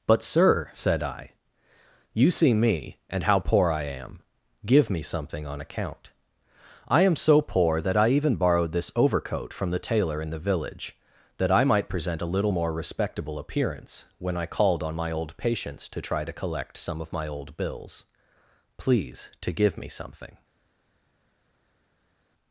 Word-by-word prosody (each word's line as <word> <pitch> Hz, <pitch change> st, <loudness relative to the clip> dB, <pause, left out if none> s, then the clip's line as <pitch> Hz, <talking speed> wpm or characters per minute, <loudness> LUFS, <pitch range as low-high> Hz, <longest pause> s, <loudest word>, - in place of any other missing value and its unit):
"But -, -, +5 dB
sir," -, -, +5 dB
said -, -, +1 dB
I, -, -, -7 dB, 0.8 s
"you 125 Hz, +10 st, +5 dB
see 155 Hz, -9 st, +4 dB
me 110 Hz, -8 st, +1 dB
and -, -, -4 dB
how -, -, +5 dB
poor 90 Hz, -, +3 dB
I 75 Hz, -2 st, -1 dB
am. 70 Hz, -3 st, -9 dB, 0.4 s
Give 140 Hz, +4 st, +6 dB
me 85 Hz, -5 st, -2 dB
something 75 Hz, 0 st, -5 dB
on 70 Hz, 0 st, -7 dB
account. -, -, -8 dB, 0.8 s
I 150 Hz, +9 st, +5 dB
am 185 Hz, -4 st, +5 dB
so 150 Hz, +1 st, +6 dB
poor 85 Hz, -, +1 dB
that 95 Hz, +4 st, 0 dB
I 110 Hz, +2 st, +5 dB
even 145 Hz, -1 st, +3 dB
borrowed 85 Hz, -2 st, +2 dB
this 85 Hz, -2 st, -2 dB
overcoat -, -, 0 dB
from 95 Hz, -3 st, -3 dB
the 90 Hz, -, -2 dB
tailor 85 Hz, -9 st, 0 dB
in 80 Hz, 0 st, -6 dB
the 80 Hz, -, -5 dB
village, 90 Hz, -2 st, -4 dB, 0.4 s
that 95 Hz, 0 st, +1 dB
I 115 Hz, +7 st, +6 dB
might 105 Hz, -9 st, +2 dB
present 85 Hz, -2 st, -3 dB
a 85 Hz, +1 st, -3 dB
little 100 Hz, +2 st, +1 dB
more 85 Hz, -3 st, 0 dB
respectable 75 Hz, -1 st, -2 dB
appearance 70 Hz, -, -4 dB
when 90 Hz, -1 st, -3 dB
I 85 Hz, -, -2 dB
called 90 Hz, -1 st, +1 dB
on 80 Hz, 0 st, -4 dB
my 80 Hz, 0 st, -3 dB
old 80 Hz, -1 st, -5 dB
patients 105 Hz, -12 st, -4 dB
to -, -, -7 dB
try 75 Hz, -, -3 dB
to 85 Hz, 0 st, -8 dB
collect 80 Hz, -6 st, -6 dB
some 80 Hz, -2 st, -4 dB
of 80 Hz, -, -10 dB
my 80 Hz, -1 st, -4 dB
old 70 Hz, -1 st, -9 dB
bills. -, -, -6 dB, 0.7 s
Please 125 Hz, -7 st, -1 dB
to -, -, -2 dB
give 105 Hz, +4 st, +2 dB
me -, -, -10 dB
something." -, -, -12 dB
85 Hz, 170 wpm, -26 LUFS, 80-105 Hz, 0.8 s, Give